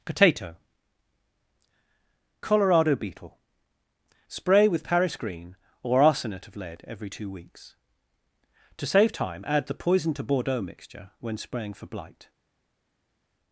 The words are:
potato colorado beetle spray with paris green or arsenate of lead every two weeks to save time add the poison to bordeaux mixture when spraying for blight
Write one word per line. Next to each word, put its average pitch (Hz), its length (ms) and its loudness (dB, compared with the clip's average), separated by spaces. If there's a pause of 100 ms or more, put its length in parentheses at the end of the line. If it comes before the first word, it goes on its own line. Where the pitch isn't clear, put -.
potato 143 520 2 (1900)
colorado 180 540 4
beetle 92 420 -10 (920)
spray 202 400 4
with 170 140 0
paris 175 340 0
green 87 400 -8 (240)
or 127 220 4
arsenate 120 440 2
of 104 80 -20
lead 87 320 -10
every 104 220 -10
two 98 240 -8
weeks - 460 -16 (1000)
to 143 100 -6
save 214 260 4
time 92 340 -6
add 147 200 -2
the - 80 -4
poison 165 400 0
to 131 80 -6
bordeaux 127 380 -2
mixture - 500 -12 (100)
when 110 160 -6
spraying 107 380 -8
for - 120 -14
blight 85 400 -12 (1200)